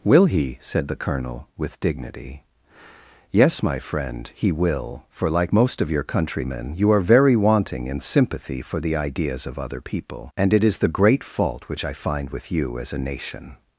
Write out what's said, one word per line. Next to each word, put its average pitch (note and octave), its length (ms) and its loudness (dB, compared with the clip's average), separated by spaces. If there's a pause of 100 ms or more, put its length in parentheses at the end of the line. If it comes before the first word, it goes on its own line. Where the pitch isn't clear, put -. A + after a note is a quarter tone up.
"Will D3 220 8
he?" D2+ 340 0
said - 280 -2
the D2+ 80 -4
Colonel, B1+ 520 -4 (120)
with D2+ 200 -6
dignity. C2+ 640 -6 (880)
"Yes, C3+ 320 4
my C#2+ 180 0
friend, B1 540 -6
he G#2 160 0
will, C#2+ 580 -2
for E2+ 220 -4
like F2 240 0
most A#2 280 2
of D#2 80 0
your D2 140 0
countrymen, C2 720 -4
you G#2 140 4
are G#2 100 4
very B2 360 6
wanting G2+ 500 2
in C#2 140 -4
sympathy D2+ 600 0
for - 200 -6
the D#2 160 0
ideas D2 500 -4
of C2 100 -8
other C2 240 -8
people, C2 560 -10
and F#2+ 160 2
it G#2 120 4
is G#2 140 2
the F#2+ 100 2
great G#2 340 4
fault - 460 -4
which - 160 -6
I C#2+ 80 -4
find D2 360 -4
with C#2 220 -10
you C2+ 260 -2
as B1 160 -8
a C#2 60 -4
nation." C2 580 -8 (220)